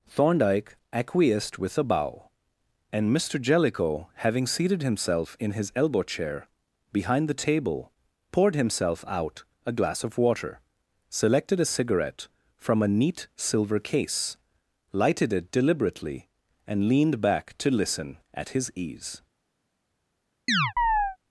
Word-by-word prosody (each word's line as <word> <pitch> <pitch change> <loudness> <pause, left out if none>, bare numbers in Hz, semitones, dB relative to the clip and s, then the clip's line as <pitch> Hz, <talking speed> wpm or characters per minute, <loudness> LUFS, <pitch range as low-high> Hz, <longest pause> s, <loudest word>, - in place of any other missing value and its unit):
Thorndyke 135 - +2
acquiesced 120 - +1
with 95 -1 -4
a - - +4
bow, - - -2 0.6
and 105 +1 +1
Mister 160 0 +1
Jellicoe, 125 - +2
having 125 +3 0
seated 180 +7 +1
himself 90 - -1
in 110 -2 -2
his 105 -1 -5
elbow 155 -3 +2
chair - - -6 0.4
behind 125 +9 +1
the 145 - -2
table, 150 - -1 0.4
poured 195 +1 +4
himself 110 - 0
out - - -5 0.2
a - - -3
glass - - -1
of 120 0 -6
water, 120 -1 +1 0.5
selected 140 - +2
a 165 - +4
cigarette 125 -3 -1 0.3
from 115 -2 +1
a 105 - +3
neat 125 - +1
silver 105 -1 +1
case, - - -1 0.6
lighted - - +2
it 90 -1 -2
deliberately, 125 - 0 0.4
and 105 0 0
leaned 140 -1 +4
back - - 0
to - - +1
listen 70 -4 -1 0.2
at - - -8
his 130 -3 -2
ease. 90 -2 -8
120 Hz, 125 wpm, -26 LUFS, 100-150 Hz, 0.6 s, a